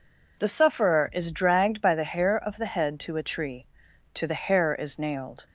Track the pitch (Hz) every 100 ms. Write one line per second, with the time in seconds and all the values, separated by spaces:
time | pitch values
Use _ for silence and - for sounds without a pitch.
0 | _ _ _ _ 208 - 311 - 202 156
1 | 143 180 170 160 185 180 208 214 190 160
2 | 151 175 180 214 208 208 214 185 151 151
3 | - 156 151 - 147 127 - _ _ _
4 | _ - 156 151 - 190 160 - 147 -
5 | 151 139 131 131 -